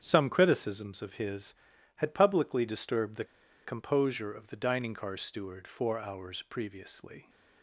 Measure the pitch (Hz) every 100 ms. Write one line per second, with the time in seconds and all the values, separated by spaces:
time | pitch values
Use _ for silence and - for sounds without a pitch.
0 | - 165 135 - 180 135 - 101 104 95
1 | 104 - 104 98 - - _ _ _ -
2 | 151 - 202 190 143 127 117 110 - 117
3 | 107 110 107 _ _ _ - 117 - 143
4 | 139 117 104 104 107 107 127 127 120 104
5 | 101 95 - 107 98 92 90 - 120 113
6 | 104 98 92 90 - 127 104 98 92 -
7 | - - - _ _ _